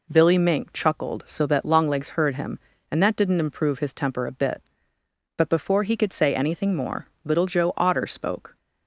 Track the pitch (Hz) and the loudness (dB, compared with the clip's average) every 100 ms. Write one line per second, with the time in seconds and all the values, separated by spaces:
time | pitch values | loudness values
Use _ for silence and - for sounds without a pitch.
0 | _ 156 165 185 175 147 - - 156 - | _ 6 6 6 2 0 -4 -2 -2 0
1 | 127 - - - 143 143 147 160 156 143 | -6 -6 -10 -4 0 0 2 2 2 -2
2 | - - 147 131 117 117 _ _ _ 156 | -4 -2 -2 -2 -6 -10 _ _ _ 0
3 | 202 214 190 180 156 - 151 135 143 - | 0 0 0 0 -2 -2 -2 -2 -6 -4
4 | 139 131 123 135 135 - _ _ _ _ | -4 -2 -6 -2 -4 -4 _ _ _ _
5 | _ _ _ - 160 165 - 196 196 226 | _ _ _ -4 0 0 2 0 0 0
6 | 202 - 147 113 147 170 196 170 117 - | -2 2 0 2 -2 -2 -2 -2 -4 -6
7 | - _ 143 156 180 185 170 - 180 151 | -10 _ -2 0 2 0 0 0 0 0
8 | 107 - - 90 - _ _ _ | -4 -6 -6 -6 -12 _ _ _